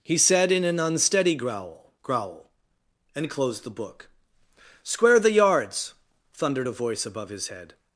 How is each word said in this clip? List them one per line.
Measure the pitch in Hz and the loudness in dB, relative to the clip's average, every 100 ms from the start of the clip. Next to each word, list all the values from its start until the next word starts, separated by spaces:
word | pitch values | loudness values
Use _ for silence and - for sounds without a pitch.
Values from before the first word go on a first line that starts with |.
he | - 160 | -2 2
said | - 185 185 | 4 4 4
in | 185 | 2
an | 175 170 | 0 -2
unsteady | 160 160 - 196 180 | -2 0 2 2 2
growl | 151 123 104 90 80 _ _ | 0 -6 -8 -12 -16 _ _
growl, | - 123 98 82 _ _ _ _ _ _ _ | -4 -4 -4 -14 _ _ _ _ _ _ _
and | 143 151 | -10 -8
closed | - 131 110 | -2 -4 -4
the | 120 104 | -12 -12
book. | 101 - - _ _ _ _ _ - _ | -14 -14 -20 _ _ _ _ _ -20 _
"Square | - - 233 233 | -10 2 6 6
the | 220 | 6
yards!" | 208 202 165 101 - - _ _ _ _ | 6 4 4 -2 -8 -10 _ _ _ _
thundered | - 151 131 | -6 -4 -2
a | 127 | -4
voice | 107 120 107 | -4 -6 -6
above | 113 104 101 | -8 -10 -12
his | 101 - | -10 -12
head. | 92 82 _ _ | -14 -20 _ _